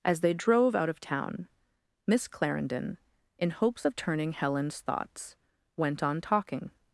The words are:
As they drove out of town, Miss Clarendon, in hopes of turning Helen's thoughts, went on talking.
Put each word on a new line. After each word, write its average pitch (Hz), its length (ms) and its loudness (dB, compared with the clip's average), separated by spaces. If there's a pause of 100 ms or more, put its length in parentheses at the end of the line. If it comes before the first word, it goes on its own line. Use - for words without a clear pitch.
As 170 180 2
they 175 120 4
drove 233 420 4
out 165 140 2
of 160 100 -6
town, - 480 -4 (600)
Miss 220 200 2
Clarendon, 143 720 -2 (400)
in 175 140 0
hopes - 340 0
of 285 120 0
turning 156 360 -2
Helen's 143 480 -2
thoughts, - 560 -6 (400)
went 147 260 0
on 151 180 0
talking. - 500 -2 (240)